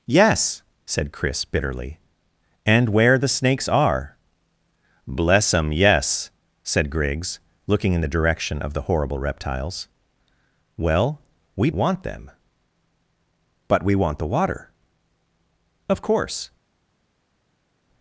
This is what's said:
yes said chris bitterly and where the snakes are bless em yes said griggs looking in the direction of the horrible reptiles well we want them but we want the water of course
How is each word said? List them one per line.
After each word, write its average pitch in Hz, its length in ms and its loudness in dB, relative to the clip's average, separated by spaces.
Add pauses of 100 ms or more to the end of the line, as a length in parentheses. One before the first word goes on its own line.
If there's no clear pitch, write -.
yes - 580 2 (220)
said - 260 -4
chris - 340 -4
bitterly 67 540 -6 (640)
and 113 240 4
where 113 280 4
the 131 100 0
snakes 131 420 -2
are 82 480 0 (920)
bless 85 460 2
em 80 180 0
yes 82 580 2 (340)
said 78 260 -2
griggs 76 500 -4 (280)
looking 101 260 2
in 85 80 2
the 80 60 -2
direction 80 540 -2
of 73 120 -6
the 76 80 -2
horrible 71 380 -2
reptiles 69 680 -6 (920)
well 90 440 0 (340)
we 107 180 0
want 165 300 -2
them 55 280 -12 (1400)
but 90 140 2
we 98 120 2
want 87 240 0
the 78 80 -4
water 147 440 -4 (1160)
of 196 120 0
course - 500 -4 (1500)